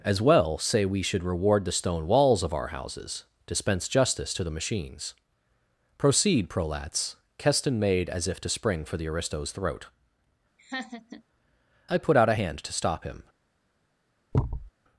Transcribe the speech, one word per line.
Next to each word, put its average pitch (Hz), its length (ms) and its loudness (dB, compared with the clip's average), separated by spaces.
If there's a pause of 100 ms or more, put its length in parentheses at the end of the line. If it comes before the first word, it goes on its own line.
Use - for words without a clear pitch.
As 101 180 0
well 107 360 6
say - 260 2
we 95 200 0
should 92 200 -2
reward 92 420 2
the 90 60 -2
stone 85 360 -2
walls 120 340 6
of 80 140 -2
our 62 120 -4
houses; - 580 -10 (200)
dispense - 420 -2
justice - 460 2
to 95 120 -4
the 80 140 -4
machines. 76 560 -6 (840)
Proceed, 139 500 2
prolats!" 76 680 -6 (200)
Keston 143 420 0
made 95 300 2
as 85 180 -4
if 90 160 -4
to - 80 -6
spring 85 360 -2
for - 100 -6
the 80 120 -6
aristo's 78 440 -6
throat. 85 360 -6 (2000)
I 180 80 0
put 160 180 2
out 113 140 6
a 107 60 2
hand 90 320 -2
to - 80 -10
stop 85 320 -4
him. - 180 -12 (1800)